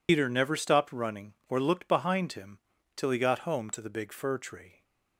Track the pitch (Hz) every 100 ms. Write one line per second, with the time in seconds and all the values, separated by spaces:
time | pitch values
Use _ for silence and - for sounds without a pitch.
0 | - 160 131 123 135 151 - 147 - 127
1 | 113 104 104 _ _ 131 139 180 - 156
2 | 160 190 180 - 98 101 _ _ _ -
3 | 139 123 127 123 - 147 110 - 107 110
4 | 104 - 139 131 - - 92 _ _ _
5 | _